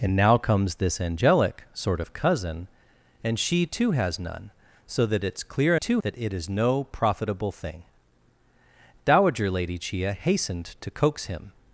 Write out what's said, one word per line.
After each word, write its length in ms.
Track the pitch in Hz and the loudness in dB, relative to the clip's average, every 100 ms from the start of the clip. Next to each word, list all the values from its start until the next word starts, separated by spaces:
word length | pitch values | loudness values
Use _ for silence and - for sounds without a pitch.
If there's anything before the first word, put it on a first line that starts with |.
and 140 | 95 | 2
now 220 | 95 104 120 | 4 6 6
comes 380 | - 101 98 | 4 2 2
this 240 | - 92 - | 0 -2 0
angelic 640 | 87 82 127 180 98 - - | -4 2 4 4 2 -2 -18
sort 280 | - 107 85 | -6 -2 -2
of 140 | 82 | -4
cousin, 540 | - 156 156 87 80 92 _ _ _ _ _ | -2 0 0 -4 -8 -10 _ _ _ _ _
and 140 | 113 113 | -4 -2
she 280 | - 175 170 | 0 0 -2
too 260 | - 240 | -2 0
has 260 | 143 90 - | 0 -2 -4
none, 340 | 85 82 101 _ _ _ - | -8 -8 -14 _ _ _ -6
so 180 | - 117 | 0 2
that 180 | 107 | 2
it's 200 | 95 - | -2 -6
clear 320 | - - 147 | -8 0 2
too 260 | 165 - 240 | 2 2 0
that 160 | 107 117 | 0 -4
it 160 | 113 | -4
is 160 | 95 85 | -4 -4
no 360 | 98 117 135 | 0 2 0
profitable 680 | 139 - 113 98 107 95 104 | -4 0 0 0 -4 -2 -4
thing." 320 | - 82 82 - _ _ _ _ _ _ _ _ _ - _ | -6 -12 -12 -20 _ _ _ _ _ _ _ _ _ -20 _
Dowager 480 | - 160 196 113 101 | 4 6 4 2 -2
lady 260 | 92 87 87 | 0 -2 -6
Chia 360 | - 95 95 | -6 -4 -2
hastened 640 | 98 165 196 - 87 82 - | -2 0 0 -2 -6 -8 -12
to 80 | - | -12
coax 360 | - 151 147 | 0 0 0
him. 260 | - 85 101 - _ | -10 -10 -12 -20 _